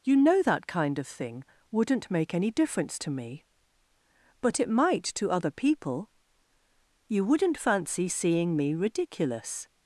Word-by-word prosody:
You 270 +1 +4
know 325 +8 +7
that - - +1
kind 150 -4 -1
of 145 - -4
thing 125 0 -9 0.3
wouldn't 225 +2 0
make 165 -3 -1
any 180 +5 +1
difference 225 - -1
to 150 - -4
me." 130 +2 -9 1.0
"But 245 +3 +1
it 250 - +2
might 270 +11 +3
to 200 -3 -1
other 175 -4 0
people. 210 - -1 1.0
You 205 -5 +1
wouldn't 320 - +3
fancy 180 -2 0
seeing 170 -1 +1
me 145 0 +1
ridiculous." 175 - -3
185 Hz, 145 wpm, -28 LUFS, -, 1.0 s, know